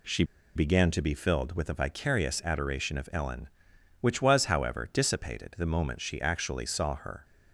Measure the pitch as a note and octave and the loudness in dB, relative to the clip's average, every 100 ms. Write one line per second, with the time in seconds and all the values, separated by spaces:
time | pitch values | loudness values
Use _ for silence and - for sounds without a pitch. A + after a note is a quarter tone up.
0 | - - E2+ - _ - D#2 F#2 F2 E2 | -4 0 0 0 _ -2 4 6 6 4
1 | D2+ D2 F#2+ D#2 C2+ E2+ D#2 D2+ C#2 - | 0 0 2 0 0 -4 -4 -2 -4 -2
2 | C#3+ B2+ C#2 - E2 D2+ C#2 C2+ - C#2 | -2 0 0 -2 -2 -2 -2 -2 -4 -4
3 | C2+ E2+ C#2 B1 C2+ _ - - _ - | -4 -4 -4 -6 -12 _ -20 -20 _ 0
4 | A#2+ - C3+ C3+ - D#2+ B1 A#1 A#1 - | 0 2 4 4 4 0 0 -4 -2 0
5 | C#3 - - A1+ G1+ - E2+ E2 D2 A#1 | 0 -2 -4 -10 -10 -4 0 2 0 -4
6 | - - C#2+ E2+ - C2 A#1 - D2+ C#2+ | -8 -2 -2 -2 -4 -4 -4 -2 -2 -2
7 | - - - _ _ | -8 -14 -16 _ _